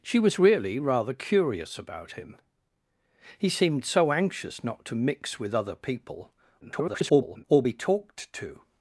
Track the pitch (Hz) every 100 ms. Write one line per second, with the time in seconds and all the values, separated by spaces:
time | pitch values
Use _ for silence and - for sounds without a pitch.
0 | - 240 214 190 190 202 98 117 143 123
1 | 113 131 - 202 160 92 78 - - 82
2 | 82 - - - _ _ _ _ _ _
3 | _ _ - - 190 - 175 143 - 185
4 | 160 147 190 - 85 - 120 110 - 117
5 | 127 147 - - 104 110 101 - - -
6 | - - - _ _ _ - - - 104
7 | - 147 - - - 147 123 - - 202
8 | - - - - 82 69 _ _